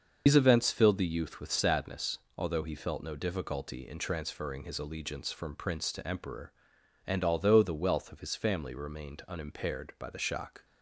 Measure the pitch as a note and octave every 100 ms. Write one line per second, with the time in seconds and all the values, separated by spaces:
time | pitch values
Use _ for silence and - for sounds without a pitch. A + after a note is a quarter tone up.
0 | _ _ C#3+ C#3+ C3 A#2+ - - A2 F#2+
1 | F2+ E2 D#2+ - E2 - F2+ D2+ - -
2 | - - _ - F2+ D#2+ D#2 D2+ F2 D#2
3 | D#2+ D2 F2+ F#2 E2 C#2+ - B1+ B1+ D#2+
4 | - E2 D#2 - D2+ C2+ C2+ D2+ D2+ D#2+
5 | D2+ C#2+ - - D#2+ D2 - D#2+ - -
6 | - F2+ - A#1 - _ _ _ _ _
7 | - F#2+ E2+ E2 G2 A2 F#2+ D#2 F2+ D2+
8 | - - - - A2 F#2 D2 B1+ D2 D2+
9 | D2 C#2+ - F2 D2+ - F2 C2+ D2+ -
10 | - - - - - - _ _